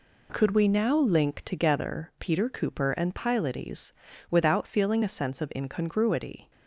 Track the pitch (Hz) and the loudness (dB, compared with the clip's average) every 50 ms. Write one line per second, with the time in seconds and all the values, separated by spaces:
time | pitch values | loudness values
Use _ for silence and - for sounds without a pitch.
0 | _ _ _ _ _ - - - 214 202 196 214 208 202 202 208 214 240 285 311 | _ _ _ _ _ -12 0 2 2 4 4 4 4 4 4 2 2 2 2 2
1 | 294 226 175 156 151 143 - - - - - 151 - 156 147 - - - - 156 | 4 4 4 4 2 2 -2 -6 -8 -8 -4 0 2 2 2 2 0 -4 -4 -6
2 | 160 - _ _ - - 160 170 214 262 - - - 131 - - 139 135 - - | -8 -10 _ _ -2 -2 0 0 0 -4 -2 -2 -4 -4 -2 0 0 0 0 0
3 | 175 180 185 - - 240 247 226 170 135 - - - - - - - - _ _ | -2 -2 -4 -4 -2 -2 0 0 0 -2 -4 -6 -8 -8 -10 -10 -12 -16 _ _
4 | - - - - - _ - 175 160 156 165 208 - - - 214 196 202 220 226 | -20 -20 -20 -20 -8 _ 2 2 4 4 2 2 -2 -2 0 0 0 2 0 0
5 | 220 196 - - 135 131 135 - 156 143 - 135 139 135 - - 165 165 - 214 | 0 -2 -2 -4 -4 -4 -2 -4 -6 -6 -4 -6 -6 -6 -4 -4 -4 -2 0 0
6 | 226 233 175 127 - - - - - _ _ _ _ | 2 2 0 -2 -4 -8 -12 -16 -18 _ _ _ _